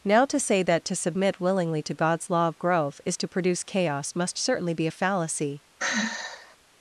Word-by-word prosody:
Now 215 +6 +6
to 285 +1 0
say 205 -7 +3
that 170 -3 +2
to 190 - -2
submit 190 +3 0
willingly 180 -4 0
to 165 - -5
God's 165 +3 0
law 170 -1 +4
of 165 -1 -5
growth 170 -5 0
is 180 -2 -1
to 195 - -3
produce 180 -2 0
chaos 155 -7 -2
must 175 0 -1
certainly 180 -10 0
be 165 -1 -1
a - - 0
fallacy. 160 -6 -2
175 Hz, 185 wpm, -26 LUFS, 160-190 Hz, -, Now